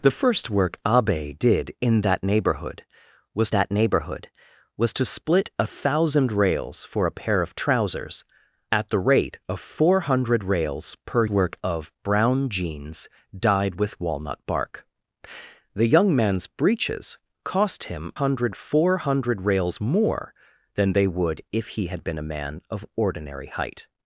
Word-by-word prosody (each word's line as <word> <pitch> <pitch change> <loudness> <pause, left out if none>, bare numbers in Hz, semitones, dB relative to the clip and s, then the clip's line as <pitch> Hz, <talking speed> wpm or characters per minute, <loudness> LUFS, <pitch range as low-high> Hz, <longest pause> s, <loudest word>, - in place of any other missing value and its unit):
The 135 -2 +5
first 240 - +3
work 95 -4 0
Abe 100 - +2
did 115 +5 +2
in 115 -3 +3
that 95 -3 +1
neighborhood 105 +3 0 0.5
was 110 +1 +2
that 100 -1 +1
neighborhood 110 +2 0 0.5
was 115 +1 +2
to 130 - +1
split 180 +9 +2
a - - +2
thousand 145 -3 +2
rails 100 -2 0
for - - -1
a - - +1
pair - - 0
of - - -5
trousers, - - 0 0.5
at - - +1
the - - +2
rate - - +2
of - - -4
four 185 +5 +3
hundred 125 - +1
rails 85 -6 -1
per 115 -2 +2
work 100 -3 0
of 80 -4 -4
"brown 120 +7 +2
jeans 80 -6 -3 0.3
dyed 100 -4 +2
with 105 -2 -2
walnut 75 -4 -4
bark." - - -4 0.9
The 115 +3 +3
young 185 - +6
man's 100 -7 +2
breeches 225 +2 0 0.2
cost 200 +1 +1
him 85 -1 -7
hundred 130 -6 -1
four 180 +5 +2
hundred 135 - 0
rails 95 -2 +1
more 185 - 0 0.4
than 100 -2 +2
they 100 0 +4
would 85 -3 -2
if 115 +1 -4
he 105 -5 -2
had 90 -3 -8
been 80 -2 -4
a 75 +1 -7
man 75 0 -7
of - - -6
ordinary 70 -2 -3
height. - - -7
105 Hz, 150 wpm, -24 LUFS, 90-130 Hz, 0.9 s, young